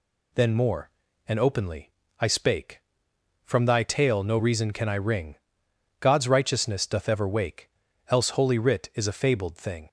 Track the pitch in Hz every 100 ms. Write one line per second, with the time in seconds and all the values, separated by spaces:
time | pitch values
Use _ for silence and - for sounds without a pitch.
0 | _ _ _ - 120 113 123 82 - _
1 | _ _ - 110 131 123 95 78 - _
2 | _ _ 110 - 135 90 - - _ _
3 | _ _ _ _ _ 123 120 120 110 -
4 | 143 104 101 113 113 113 110 104 110 101
5 | 101 107 78 - _ _ _ _ _ _
6 | 135 147 123 135 135 123 - 101 - 104
7 | - 107 98 107 87 - _ _ _ _
8 | - 127 113 - 135 120 123 107 - -
9 | 104 - 135 120 90 - 107 85 78